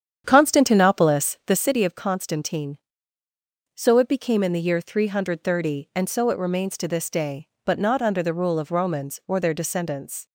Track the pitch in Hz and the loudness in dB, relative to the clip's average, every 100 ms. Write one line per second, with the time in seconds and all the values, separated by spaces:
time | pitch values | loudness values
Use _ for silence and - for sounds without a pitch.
0 | _ _ - 262 302 302 262 208 185 - | _ _ 4 6 6 4 4 6 4 4
1 | 160 147 - - - 190 - 254 185 - | 4 4 -2 -6 -2 0 0 0 -2 -2
2 | 202 185 - 156 151 160 143 143 _ _ | -6 -6 -6 -6 -6 -8 -8 -12 _ _
3 | _ _ _ _ _ _ _ - - 233 | _ _ _ _ _ _ _ -2 4 4
4 | 247 269 - 220 185 175 170 170 - 214 | 4 -2 0 0 2 0 0 -2 -2 -2
5 | 208 196 185 170 - 175 160 143 - - | -2 -2 -4 -4 -2 -2 -2 -4 -6 -6
6 | 185 - 240 - 180 180 190 - 165 165 | -4 -2 -2 0 -2 -2 -4 -6 -4 -4
7 | - 175 151 139 - _ - 175 202 262 | -4 -4 -4 -8 -14 _ -4 0 0 0
8 | 233 185 170 165 180 160 147 170 185 151 | 0 0 -2 -2 -2 -2 -2 -2 -2 -4
9 | 139 - - 190 175 156 165 185 170 143 | -8 -14 -6 -2 -2 -2 -4 -4 -4 -8
10 | - - - | -10 -16 -14